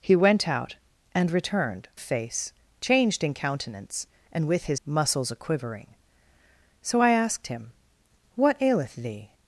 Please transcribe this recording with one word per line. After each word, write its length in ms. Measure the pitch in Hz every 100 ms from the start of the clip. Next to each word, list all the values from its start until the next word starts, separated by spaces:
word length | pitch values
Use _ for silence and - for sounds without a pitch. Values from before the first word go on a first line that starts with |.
He 140 | -
went 320 | 185 196 208 180
out 280 | 127 123 - _ _ _
and 160 | 180 180
returned, 580 | 175 - 202 131 92 - -
face, 540 | - 123 113 - - _ _ _
changed 420 | - 262 240 -
in 100 | 151
countenance 720 | 135 143 139 - 101 98 - - _ _
and 140 | - 156
with 180 | 170
his 160 | - 139 -
muscles 460 | 151 147 143 127
a 40 | 117
quivering; 580 | - 156 120 104 - _ _ _ _ _ _ _ _ _
so 180 | - 240
I 120 | 240
asked 360 | 226 226 - -
him, 240 | 117 113 _ _ _ _ _ _ -
'What 260 | 285 -
aileth 340 | 262 226 127 -
thee?' 360 | 120 104 101 _